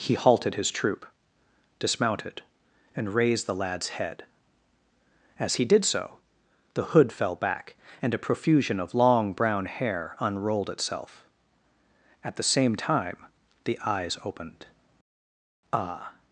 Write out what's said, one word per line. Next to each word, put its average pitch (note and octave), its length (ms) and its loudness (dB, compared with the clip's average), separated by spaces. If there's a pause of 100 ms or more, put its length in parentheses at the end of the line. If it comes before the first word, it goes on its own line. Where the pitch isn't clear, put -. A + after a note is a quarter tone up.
He B2 140 0
halted A#2 400 4
his G2 160 -2
troop, - 340 -4 (720)
dismounted, - 640 -4 (540)
and G#2 180 -4
raised A#2 320 2
the G#2 80 -2
lad's F#2 460 -6
head. F2+ 240 -6 (1120)
As G#2+ 180 -4
he B2+ 100 2
did G3+ 200 6
so, - 320 -4 (560)
the - 240 2
hood B2+ 140 8
fell F2+ 240 -2
back, - 400 -6 (240)
and A#2+ 140 0
a A2 40 -4
profusion B2 600 2
of F2+ 160 -6
long A#2+ 380 4
brown G#2 340 0
hair F2+ 540 -6
unrolled G#2 500 -2
itself. - 560 -8 (960)
At A2+ 140 -8
the - 80 -4
same B2+ 320 2
time G2+ 500 -2 (380)
the A#2 160 -2
eyes F#2 440 -2
opened. E2+ 440 -12 (1040)
"Ah! F2+ 400 -4 (200)